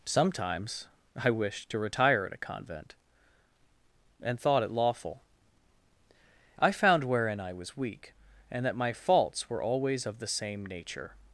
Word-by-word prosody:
Sometimes 95 - 0 0.3
I 125 -1 +3
wished 105 -3 -3
to 115 - -3
retire 105 -1 +4
at - - -9
a - - -10
convent, - - -10 1.3
and 120 0 -2
thought 140 +1 +4
it - - -3
lawful. 120 +1 -1 1.4
I - - +6
found 185 -8 +6
wherein 115 -5 +1
I 90 -1 -8
was 90 +5 -11
weak, 125 -6 -7 0.4
and 125 +1 -4
that 130 - 0
my 120 -1 -1
faults 180 +11 +3
were 120 - -4
always 130 0 0
of 105 +2 -7
the 110 - -9
same 105 -1 -3
nature. 90 -3 -10
115 Hz, 150 wpm, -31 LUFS, 105-130 Hz, 1.4 s, I